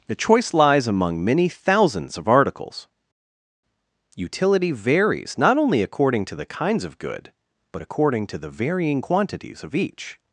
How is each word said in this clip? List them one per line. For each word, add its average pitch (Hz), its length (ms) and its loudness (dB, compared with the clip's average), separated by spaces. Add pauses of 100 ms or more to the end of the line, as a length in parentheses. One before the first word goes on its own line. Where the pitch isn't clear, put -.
The 110 80 -4
choice - 380 2
lies 143 340 4
among 87 360 0
many 156 240 2
thousands 170 680 0
of 82 100 -6
articles. - 600 2 (1300)
Utility 180 560 -2
varies 131 680 0
not 190 200 4
only 233 240 2
according 120 440 2
to 85 100 -12
the 76 100 -8
kinds 175 380 -4
of 76 140 -10
good, - 340 -10 (400)
but 85 120 -10
according 117 460 0
to 90 120 -10
the 76 100 -10
varying 147 540 -2
quantities - 680 -4
of 82 100 -10
each. - 440 -6 (140)